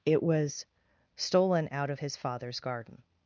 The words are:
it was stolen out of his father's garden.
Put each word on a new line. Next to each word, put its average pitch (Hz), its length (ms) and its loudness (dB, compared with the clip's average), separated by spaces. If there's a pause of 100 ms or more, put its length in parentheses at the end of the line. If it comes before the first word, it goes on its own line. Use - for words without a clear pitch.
it 151 180 4
was 151 420 0 (500)
stolen 180 560 2
out 143 180 -2
of 139 120 -6
his 143 180 -6
father's 123 440 -6
garden. 120 440 -8 (220)